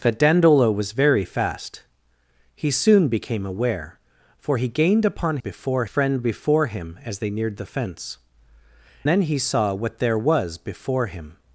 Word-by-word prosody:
That 120 Hz, -3 st, +1 dB
Dandolo 150 Hz, -5 st, +6 dB
was 105 Hz, 0 st, -3 dB
very 135 Hz, -5 st, +3 dB
fast -, -, -5 dB, 0.7 s
he 150 Hz, -, -2 dB
soon 170 Hz, +7 st, +5 dB
became 115 Hz, -3 st, -3 dB
aware, 95 Hz, -3 st, -4 dB, 0.4 s
for 145 Hz, -3 st, -1 dB
he 125 Hz, +2 st, -1 dB
gained 165 Hz, -, +2 dB
upon 170 Hz, -7 st, -1 dB
before 130 Hz, -1 st, -3 dB
friend 135 Hz, +3 st, -1 dB
before 150 Hz, +6 st, +1 dB
him 85 Hz, -6 st, -10 dB
as 105 Hz, -4 st, -7 dB
they 105 Hz, -1 st, -4 dB
neared 110 Hz, -1 st, -4 dB
the -, -, -8 dB
fence. -, -, -7 dB, 0.9 s
Then 180 Hz, +6 st, +4 dB
he 155 Hz, -5 st, -1 dB
saw 110 Hz, -6 st, +1 dB
what 110 Hz, +4 st, -5 dB
there 115 Hz, -3 st, +1 dB
was 110 Hz, -, 0 dB
before 130 Hz, +8 st, -4 dB
him. 80 Hz, -5 st, -13 dB
120 Hz, 155 wpm, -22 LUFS, 105-150 Hz, 0.9 s, Dandolo